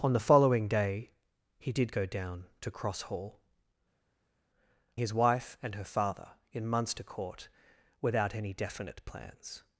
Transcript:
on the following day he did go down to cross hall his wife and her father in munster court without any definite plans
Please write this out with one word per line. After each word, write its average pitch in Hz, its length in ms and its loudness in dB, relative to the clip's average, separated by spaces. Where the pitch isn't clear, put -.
on 131 100 4
the 117 60 4
following 127 480 8
day 104 440 0
he - 120 -6
did 117 220 0
go 101 140 -2
down 92 400 -8
to 123 100 -6
cross - 320 -6
hall 98 380 -10
his 110 140 0
wife 120 480 2
and 107 140 -6
her 101 80 -8
father - 520 -2
in 113 160 -4
munster 117 340 -2
court - 460 -10
without 110 320 0
any 107 200 -6
definite - 520 -8
plans - 600 -14